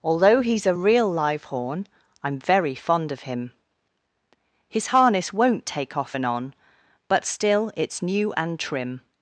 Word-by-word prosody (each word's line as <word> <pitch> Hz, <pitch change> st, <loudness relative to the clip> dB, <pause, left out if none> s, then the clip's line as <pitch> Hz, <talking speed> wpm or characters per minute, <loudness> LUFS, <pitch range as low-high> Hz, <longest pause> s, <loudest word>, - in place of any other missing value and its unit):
Although 190 Hz, +10 st, +5 dB
he's 230 Hz, -5 st, 0 dB
a 185 Hz, -, +4 dB
real 205 Hz, +4 st, +3 dB
live 150 Hz, -2 st, -1 dB
horn, 135 Hz, +9 st, -6 dB, 0.4 s
I'm 140 Hz, -1 st, -4 dB
very 170 Hz, -2 st, +2 dB
fond 165 Hz, +3 st, -1 dB
of 135 Hz, -, -7 dB
him; 125 Hz, -1 st, -7 dB, 1.2 s
His 220 Hz, -1 st, -2 dB
harness 245 Hz, -8 st, +4 dB
won't 235 Hz, +1 st, +2 dB
take 145 Hz, +1 st, -6 dB
off 140 Hz, -1 st, -4 dB
and 130 Hz, -2 st, -3 dB
on, 120 Hz, +3 st, -3 dB, 0.5 s
but -, -, +2 dB
still 210 Hz, +1 st, +1 dB
it's 160 Hz, -, -4 dB
new 205 Hz, +4 st, -1 dB
and 165 Hz, 0 st, -3 dB
trim. 130 Hz, -3 st, -5 dB
165 Hz, 155 wpm, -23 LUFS, 140-205 Hz, 1.2 s, Although